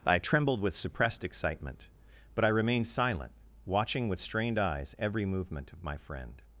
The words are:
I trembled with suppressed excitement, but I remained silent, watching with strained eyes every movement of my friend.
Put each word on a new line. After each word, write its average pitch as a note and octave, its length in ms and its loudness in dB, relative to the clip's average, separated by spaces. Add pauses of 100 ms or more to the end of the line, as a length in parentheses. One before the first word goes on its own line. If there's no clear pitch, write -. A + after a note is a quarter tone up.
I F2 120 6
trembled C#3 440 2
with F#2+ 140 2
suppressed - 480 0
excitement, - 640 -6 (440)
but A2 100 2
I A2 40 6
remained A2+ 400 4
silent, A2+ 460 -2 (340)
watching G#2+ 420 2
with F2+ 100 0
strained A2+ 380 0
eyes D2+ 400 0
every G#2+ 300 0
movement F#2 460 -4
of E2+ 100 -16
my D2 120 -4
friend. B1+ 460 -12 (180)